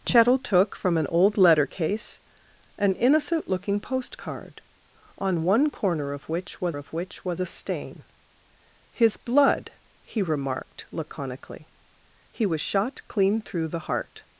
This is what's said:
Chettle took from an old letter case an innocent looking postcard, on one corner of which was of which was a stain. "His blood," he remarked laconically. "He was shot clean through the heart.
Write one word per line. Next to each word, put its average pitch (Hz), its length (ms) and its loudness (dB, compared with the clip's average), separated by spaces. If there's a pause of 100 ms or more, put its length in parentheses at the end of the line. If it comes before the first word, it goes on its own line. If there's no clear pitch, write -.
Chettle 240 360 4
took 202 360 2
from 175 220 0
an 156 100 0
old 185 300 2
letter 165 300 6
case - 520 -6 (580)
an 196 180 2
innocent 294 520 2
looking 196 320 0
postcard, - 840 -6 (560)
on 180 260 0
one 233 260 4
corner 156 420 -2
of 143 160 -8
which 170 320 -6
was 170 180 -2
of 143 160 -10
which 170 320 -6
was 175 180 -4
a 180 60 0
stain. - 580 -6 (880)
"His - 260 2
blood," 240 540 2 (300)
he - 200 -4
remarked 143 680 -4
laconically. 147 800 -8 (640)
"He 220 140 0
was 165 160 0
shot 214 460 -2
clean 208 340 2
through 160 260 -4
the 165 200 -4
heart. - 360 -4 (160)